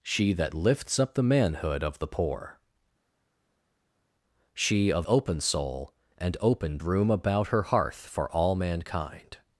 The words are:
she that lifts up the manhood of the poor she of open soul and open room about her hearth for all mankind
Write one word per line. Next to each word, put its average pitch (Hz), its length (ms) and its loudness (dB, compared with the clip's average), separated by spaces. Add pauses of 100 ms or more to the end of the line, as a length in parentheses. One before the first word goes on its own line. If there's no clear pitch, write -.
she 101 300 0
that 85 200 -2
lifts 95 460 0
up 131 140 0
the 131 100 0
manhood 85 600 2
of 76 160 -4
the 76 80 -4
poor - 520 -4 (2000)
she 101 360 2
of 82 160 0
open 98 340 2
soul 69 540 -4 (240)
and 90 240 -2
open 104 420 2
room 95 280 2
about 101 380 2
her 107 160 2
hearth - 440 0
for - 220 -4
all 87 260 2
mankind 85 800 -4 (240)